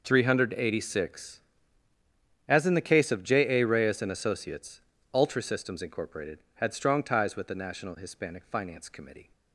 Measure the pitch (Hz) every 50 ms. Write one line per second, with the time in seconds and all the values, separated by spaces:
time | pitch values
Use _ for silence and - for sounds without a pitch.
0 | _ - 131 131 117 127 127 127 127 110 - - 127 110 107 110 - - - 101
1 | 87 78 - - - - - - _ _ _ _ _ _ _ _ _ _ _ _
2 | _ _ _ _ _ _ _ _ _ - 143 156 147 185 180 165 - - 160 156
3 | 143 - 123 98 92 - 127 139 143 117 131 123 123 110 113 113 113 107 101 -
4 | 113 98 92 - - 113 98 - - - - - - - - _ _ _ _ _
5 | _ _ - 131 143 - - 127 - - 110 - - - 95 80 92 80 - -
6 | 80 - - 80 76 78 78 - _ _ _ - 117 110 - - - 139 139 147
7 | 139 - 131 110 104 98 - 104 92 - 98 92 95 92 87 - - 95 85 82
8 | 95 - - _ 101 85 85 90 _ _ - 110 98 87 82 78 - - - -
9 | 73 65 - - - _ _ _ _ _